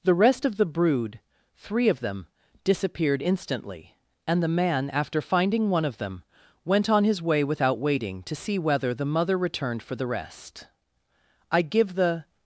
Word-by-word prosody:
The 180 -1 +5
rest 240 +9 +5
of 220 -7 -1
the 215 - +4
brood, 145 - 0 0.4
three 230 +3 -1
of 140 - +3
them, 100 -6 -6 0.4
disappeared 170 -7 +1
instantly; 130 - -4 0.3
and 170 +2 +1
the 165 - +1
man, 165 -5 +1
after 145 +2 -1
finding 200 +6 +1
one 170 -4 +2
of 130 -8 -5
them, 95 -3 -7 0.4
went 205 +5 +2
on 210 -1 +5
his 210 -4 +2
way 155 -3 +2
without 140 -3 +1
waiting 115 -9 -2
to - - -7
see 200 +6 -4
whether 140 -7 0
the 140 - -4
mother 165 +6 +1
returned 140 - -3
for - - -7
the 130 - -4
rest. 125 -1 -8 0.9
I 170 - +5
give 195 +4 +1
the 170 -4 0
160 Hz, 175 wpm, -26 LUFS, 135-185 Hz, 0.9 s, The